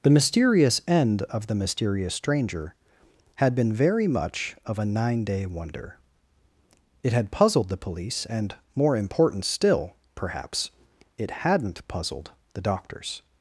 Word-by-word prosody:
The 140 - +7
mysterious 150 - +6
end 130 - +3
of 110 +1 -6
the 110 - -2
mysterious 95 -1 -1
stranger 110 - -2 0.6
had 130 -2 +3
been 120 -3 +2
very 180 - +3
much 135 -9 -2
of 110 -1 -5
a 105 - -1
nine 115 +2 0
day' 100 -2 -3
wonder. 85 -4 -10 1.1
It 130 - +1
had 120 -5 +1
puzzled 210 - +4
the 95 - -4
police, 95 +5 -5
and, 110 -4 -5 0.2
more 145 0 +4
important 100 - +1
still, - - +2 0.2
perhaps, - - -4 0.5
it - - -5
hadn't - - -1
puzzled - - -6 0.2
the - - -9
doctors. - - -5
115 Hz, 140 wpm, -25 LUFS, 100-140 Hz, 1.1 s, The